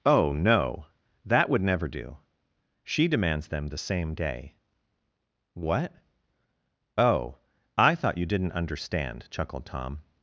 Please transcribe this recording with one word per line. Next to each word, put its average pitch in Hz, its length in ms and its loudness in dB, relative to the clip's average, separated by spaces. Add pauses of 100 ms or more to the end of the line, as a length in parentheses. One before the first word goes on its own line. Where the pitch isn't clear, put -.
"Oh, 104 280 4
no, 78 520 2 (400)
that 120 240 2
would 117 120 2
never 92 260 0
do. 64 300 -10 (680)
She - 240 0
demands 87 400 0
them 73 200 -6
the 71 100 -8
same 82 400 -4
day." 69 400 -6 (960)
"What!" 87 400 -2 (1040)
"Oh, 73 380 2 (420)
I 135 180 6
thought 95 220 -2
you 87 80 0
didn't 92 280 0
understand," 76 760 -4
chuckled 71 360 -6
Tom. 69 360 -8 (220)